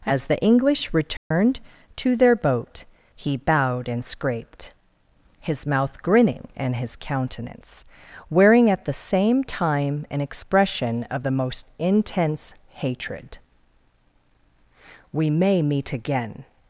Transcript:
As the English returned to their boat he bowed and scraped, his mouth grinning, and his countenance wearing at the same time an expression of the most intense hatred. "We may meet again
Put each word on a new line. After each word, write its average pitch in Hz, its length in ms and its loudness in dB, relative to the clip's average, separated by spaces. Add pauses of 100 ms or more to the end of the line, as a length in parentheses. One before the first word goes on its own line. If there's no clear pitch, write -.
As 139 200 0
the - 140 0
English 247 540 2
returned 170 640 0 (380)
to 254 180 0
their 240 200 6
boat 131 500 -2 (280)
he 143 220 -4
bowed 127 520 0
and 120 160 -4
scraped, - 680 -6 (680)
his - 260 -4
mouth 139 360 -2
grinning, 196 540 2
and 123 200 -2
his 120 200 -4
countenance - 880 -8 (460)
wearing 214 380 6
at 190 160 0
the - 80 -4
same 214 500 0
time 147 680 -2
an 143 100 -4
expression 131 920 0
of 135 140 -6
the 135 80 -2
most 131 380 -4 (100)
intense 175 800 0 (180)
hatred. - 640 -8 (1800)
"We 156 160 0
may 180 320 2
meet 143 320 -2
again 120 500 -6 (260)